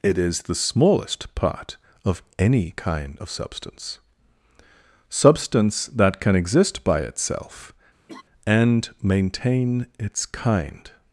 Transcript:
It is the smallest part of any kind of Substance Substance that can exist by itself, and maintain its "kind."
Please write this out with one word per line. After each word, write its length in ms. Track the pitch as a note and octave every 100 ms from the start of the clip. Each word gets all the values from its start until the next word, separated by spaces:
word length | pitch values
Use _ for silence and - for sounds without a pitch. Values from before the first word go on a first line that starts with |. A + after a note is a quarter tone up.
It 140 | G2+ F2+
is 260 | F2 F2
the 120 | -
smallest 760 | F2 - A2+ F3 F3 - - -
part 420 | - F2 - - - _ _
of 180 | G2 F2 _ -
any 320 | F#2+ C3 E2
kind 480 | - F#2 D#2+ C#2+ D2
of 120 | -
Substance 720 | - - - - - - - _ _ _ _ _ _ _ _ _ _ _
Substance 800 | - C#3 D#3+ - B2 G#2+ - -
that 340 | A#2+ G2 -
can 160 | G#2 F#2
exist 480 | F2 C3+ G3 -
by 160 | - D#2
itself, 720 | B1 - - - - - - _ _ _ _ - _ _ -
and 420 | A2 A#2+ A#2 - -
maintain 840 | G2 G2 F#2+ - B2 B2+ B2 B2 A#2+ -
its 260 | G#2 - -
"kind." 640 | - B2 G#2 C#2+ - - _ _